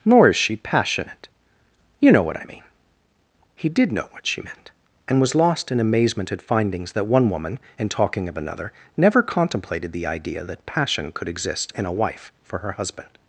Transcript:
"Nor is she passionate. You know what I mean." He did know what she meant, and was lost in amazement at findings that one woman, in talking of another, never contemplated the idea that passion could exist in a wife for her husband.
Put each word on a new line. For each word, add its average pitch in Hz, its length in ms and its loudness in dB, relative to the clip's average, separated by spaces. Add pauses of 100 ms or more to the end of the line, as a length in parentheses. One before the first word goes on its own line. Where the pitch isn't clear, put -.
"Nor 214 260 8
is 95 60 2
she - 200 -2
passionate. - 720 -4 (720)
You 285 120 8
know 117 120 6
what 78 140 -4
I - 80 -10
mean." - 180 -20 (920)
He - 140 -4
did 175 240 2
know 92 200 -4
what - 140 -14
she - 140 -4
meant, - 320 -18 (360)
and 131 120 4
was 131 140 2
lost 165 360 2
in 123 100 0
amazement 113 520 0
at 90 80 -6
findings 95 540 -2
that 104 120 -2
one 123 220 4
woman, 85 320 -4 (180)
in 107 120 -4
talking 98 380 -2
of 80 100 -8
another, 80 340 -8 (240)
never 214 260 4
contemplated 87 680 -4
the 85 140 -6
idea 80 380 -6
that 90 200 -12
passion 90 480 -4
could - 160 -8
exist 82 480 -8
in 104 80 -4
a 87 80 -4
wife 101 400 -4 (140)
for 92 140 -8
her 101 120 -8
husband. - 380 -10 (180)